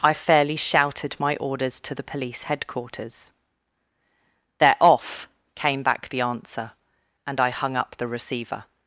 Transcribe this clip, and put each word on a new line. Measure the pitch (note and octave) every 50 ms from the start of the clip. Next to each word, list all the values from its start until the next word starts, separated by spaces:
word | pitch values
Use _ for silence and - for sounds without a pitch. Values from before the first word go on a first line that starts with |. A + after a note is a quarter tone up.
| -
I | D3+ D#3
fairly | - - - D#3+ D3 D3 D3 D#3+
shouted | D3+ - - - D3+ C#3+ C#3+ - - - C#3 - -
my | C#3+ C#3+ D3
orders | - - C#3 C3+ C3 C3+ C3 - -
to | - -
the | C3+ - -
police | - D#3 C#3+ C3 B2 A#2+ - -
headquarters. | - D3+ C#3 - - - B2+ A#2+ A#2+ - - A2 A#2 - - - - _ _ _ _ _ _ _ _ _ _ _ _ _ _ _ _ _ _ _ _ _ _ _ _ _
"They're | _ D3+ C#3 - -
off," | - F3 C#3+ - - - - - - _ _ _ _ _ _
came | - - D3 C#3 C#3 C3
back | C3 A#2+ - -
the | - - B2+
answer, | B2 B2 A#2+ A2+ - - - - A2+ A2+ _ _ _ _ _ _ _ _ _ _ _
and | C#3+ C#3 C3
I | B2+ B2+
hung | B2 - C#3+ C3+ C3
up | B2+ - _ -
the | - B2
receiver. | A#2+ A#2 A#2+ - - C3+ A#2+ A#2 - G#2+ G#2 - _ _ _ _